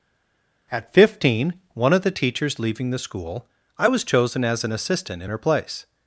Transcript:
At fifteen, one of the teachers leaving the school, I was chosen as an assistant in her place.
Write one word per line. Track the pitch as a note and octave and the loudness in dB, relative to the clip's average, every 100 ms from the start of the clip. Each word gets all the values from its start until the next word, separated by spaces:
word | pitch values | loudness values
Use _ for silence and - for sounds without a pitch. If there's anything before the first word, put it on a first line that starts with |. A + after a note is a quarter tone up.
| _ _ _ _ _ _ _ | _ _ _ _ _ _ _
At | A#2+ - | -8 2
fifteen, | F3 G#3+ - C#3 A2 D#3 F3 _ | 6 6 4 0 2 -2 -6 _
one | A#2 B2+ | 0 2
of | F#3 | 4
the | F#3+ | 0
teachers | F#3 B2+ - D3 - | -2 -4 -2 -6 -2
leaving | A2+ A2 B2+ | -4 -2 -4
the | B2+ | -6
school, | - F#2+ E2 G#2 _ _ _ - | -6 -8 -8 -10 _ _ _ 0
I | G#3+ | 0
was | B3+ | 0
chosen | - C3 A#2+ C3+ | 2 2 2 0
as | A#2 A#2 | -2 -2
an | A2+ | -4
assistant | A2 - F#3 - F2 | -6 -4 -4 -4 -10
in | F#2 | -8
her | G#2+ | -4
place. | D#3+ D3 - - - _ | 0 0 -2 -16 -18 _